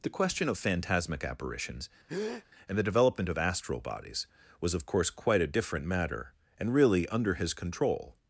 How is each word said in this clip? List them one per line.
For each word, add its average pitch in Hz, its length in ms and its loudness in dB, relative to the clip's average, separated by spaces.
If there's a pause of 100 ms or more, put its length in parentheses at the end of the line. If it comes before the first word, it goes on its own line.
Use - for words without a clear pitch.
The 165 60 -2
question 185 400 0
of - 80 -2
phantasmic 85 640 0
apparitions, 65 640 -8 (800)
and 98 100 -2
the 107 60 2
development 107 460 4
of 80 100 -2
astral 82 400 -2
bodies, - 480 -8 (320)
was 85 160 0
of 87 100 -4
course 90 240 2
quite 104 320 2
a 80 60 4
different 76 380 -2
matter, 80 480 -4 (260)
and 113 140 0
really 107 340 6
under 107 280 0
his 85 180 -2
control. - 640 -2 (120)